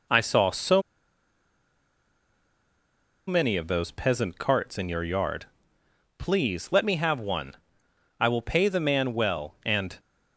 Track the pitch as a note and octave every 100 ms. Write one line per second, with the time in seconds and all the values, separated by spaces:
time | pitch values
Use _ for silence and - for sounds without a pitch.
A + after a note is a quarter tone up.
0 | _ A#2 - A#2+ F#2+ - - F#3+ - _
1 | _ _ _ _ _ _ _ _ _ _
2 | _ _ _ _ _ _ _ _ _ _
3 | _ _ - F3+ C3+ F#2+ D#2+ F2 E2+ -
4 | C3 A#2+ G2+ - - B2+ - - F2+ E2+
5 | E2+ F#2+ E2 D#2 - _ _ _ _ _
6 | _ _ - G3 B2+ F2 - F#3+ G#3 E3+
7 | E3 C#3 G2+ E2+ C2+ - _ _ _ _
8 | _ _ A#2+ A#2+ - E3 G3+ F3+ D3+ C#3
9 | C3 A2+ G#2+ E2 D2+ _ A2+ G#2 F#2+ -
10 | _ _ _